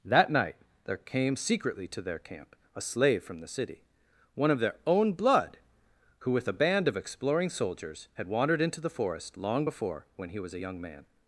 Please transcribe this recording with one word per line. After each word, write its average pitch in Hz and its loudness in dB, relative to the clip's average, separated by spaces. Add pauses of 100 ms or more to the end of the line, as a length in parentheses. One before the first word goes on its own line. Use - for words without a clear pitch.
"That 139 4
night 113 2 (300)
there 95 -4
came 131 0
secretly 123 -2
to - -8
their 87 -4
camp - -16 (200)
a 117 -8
slave 120 2
from 87 -12
the 80 -12
city, 98 -6 (500)
one 143 2
of 143 4
their 110 2 (100)
own 202 4
blood, 208 2 (640)
who 127 -2
with 123 2
a 98 0
band 175 2
of - 0
exploring 151 -2
soldiers 85 -6
had 90 -8
wandered 139 2
into 160 -2
the 160 -6
forest 90 -4
long 110 -2
before, 92 -4 (100)
when 90 -8
he 104 -10
was 90 -10
a 90 -10
young 92 -8
man. 76 -14 (220)